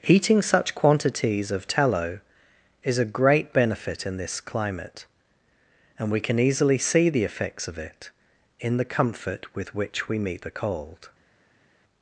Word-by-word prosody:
Eating 195 +5 +6
such 185 -1 +2
quantities 130 -9 +2
of 95 0 -4
tallow 90 - +1 0.6
is 125 -2 0
a 115 -4 0
great 135 +6 +4
benefit 120 -7 0
in 95 -1 -6
this 90 -2 -5
climate, 105 -7 -6 0.9
and 110 -1 -3
we 110 - +1
can 120 +2 -1
easily 135 +1 +3
see 165 +5 +4
the 130 -9 +1
effects 90 -3 -5
of - - -11
it - - -12 0.5
in 120 0 -1
the 125 - 0
comfort 125 -4 -3
with - - -8
which 105 0 -4
we 110 - -1
meet 95 -5 -5
the - - -10
cold." - - -7
120 Hz, 150 wpm, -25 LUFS, 100-140 Hz, 0.9 s, Eating